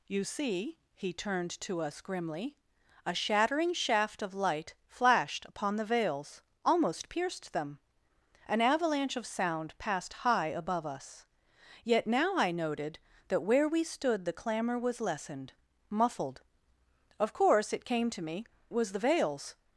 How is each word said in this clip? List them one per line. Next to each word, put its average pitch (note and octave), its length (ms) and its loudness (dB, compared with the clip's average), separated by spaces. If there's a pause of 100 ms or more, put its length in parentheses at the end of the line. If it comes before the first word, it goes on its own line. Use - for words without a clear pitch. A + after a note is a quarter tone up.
"You G3 160 0
see." A#3+ 560 -4 (160)
He F#3 180 -6
turned F3+ 380 -4 (100)
to F3+ 180 -4
us D3+ 220 -4
grimly. F3+ 560 -6 (480)
A F3 80 -2
shattering A3 580 2
shaft G#3+ 520 0
of F#3+ 100 -8
light F3+ 400 -2 (140)
flashed A#3+ 580 4
upon G3+ 300 -2
the G#3+ 100 -2
veils; G3+ 560 0 (240)
almost C#4 440 2
pierced - 440 -4
them. D3 280 -4 (680)
An G#3+ 140 0
avalanche C#4+ 560 2
of A3+ 100 -8
sound D#3+ 500 -4
passed G3 360 -4 (120)
high G3+ 240 2
above E3 380 -4
us. - 400 -12 (560)
Yet A3+ 240 2
now D#4 300 2
I G3 160 2
noted D#3 480 -4 (260)
that D#3 160 2
where C4 240 4
we E4 160 2
stood A3+ 420 -2
the E3+ 80 -2
clamor A#3 460 -2
was A#3+ 220 -2
lessened, D3 520 -6 (360)
muffled. G3+ 540 0 (760)
Of G#3 140 2
course, C4+ 400 4
it - 120 -4
came A#3 260 0
to F#3+ 120 -8
me, E3 240 -6 (260)
was A3 200 0
the G3+ 80 -4
veils. A3 540 0 (240)